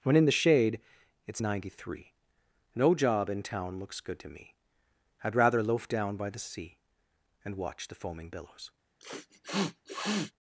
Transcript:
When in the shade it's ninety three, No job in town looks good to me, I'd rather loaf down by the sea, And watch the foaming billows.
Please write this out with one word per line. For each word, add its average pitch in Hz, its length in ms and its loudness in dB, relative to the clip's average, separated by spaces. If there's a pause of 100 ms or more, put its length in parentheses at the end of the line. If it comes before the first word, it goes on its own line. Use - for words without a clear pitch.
When 135 120 4
in 160 100 8
the 143 60 6
shade 120 480 4 (480)
it's 110 160 -6
ninety 101 280 -2
three, - 440 -12 (600)
No 143 220 4
job 110 340 2
in 101 140 -4
town 95 380 -6
looks - 180 -12
good - 220 -10
to 78 80 -14
me, - 260 -18 (720)
I'd 110 100 -4
rather 117 260 6
loaf 117 280 0
down 104 260 -2
by 101 160 -6
the 110 80 -12
sea, - 400 -12 (640)
And 98 140 -8
watch - 320 -8
the - 80 -14
foaming 82 320 -8
billows. - 420 -14 (1800)